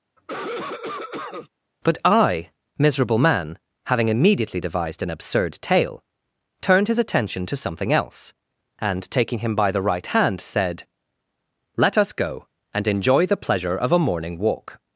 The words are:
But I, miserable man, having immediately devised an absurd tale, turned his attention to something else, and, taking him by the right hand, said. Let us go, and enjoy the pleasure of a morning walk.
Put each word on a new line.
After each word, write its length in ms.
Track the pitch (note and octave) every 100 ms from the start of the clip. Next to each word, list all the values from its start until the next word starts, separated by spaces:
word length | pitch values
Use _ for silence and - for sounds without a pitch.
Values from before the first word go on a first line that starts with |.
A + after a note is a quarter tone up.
| _ _ - - - A#4 D4 - - - - - - - - _ _ _
But 140 | - E3
I, 440 | F3+ A3 D#3 E2+ E2+ _ _ -
miserable 400 | D3 C#3 A#2 A2+
man, 400 | D#3+ A2 D#2 - _ _ -
having 220 | A#2+ A2+
immediately 520 | A2 F3+ E3+ A2 F2+
devised 420 | E2+ F2+ E2 -
an 80 | F2+
absurd 480 | E2 - A#2 F2 -
tale, 420 | - F#3 E2+ G1+ _ _ _ _ _ _
turned 280 | - F#3 G#3
his 100 | A3+
attention 480 | A3+ D3+ G#2 - F2+
to 80 | C#3
something 360 | F#2+ E2+ G2+
else, 420 | D3 D#2+ - - _ _ _ _ _
and, 280 | G#2 F#2 -
taking 300 | B2 A#2 A2+
him 160 | A2+ G#2+
by 160 | G2+
the 100 | F#2+
right 240 | G2 F2+ -
hand, 340 | A3+ D#3 F#2+
said. 440 | - G#2+ F#2 F2 - _ _ _ _ _ _ _ _ -
Let 220 | E3 -
us 140 | -
go, 340 | - E2+ C2 - _ _
and 120 | G#2 G#2
enjoy 400 | G2+ F#2+ C3+ F3+
the 100 | G3
pleasure 400 | - G2+ F2 F#2
of 160 | B2+
a 80 | F3
morning 380 | C#3 E2+ E2 E2+
walk. 420 | G#2+ C#2+ - - _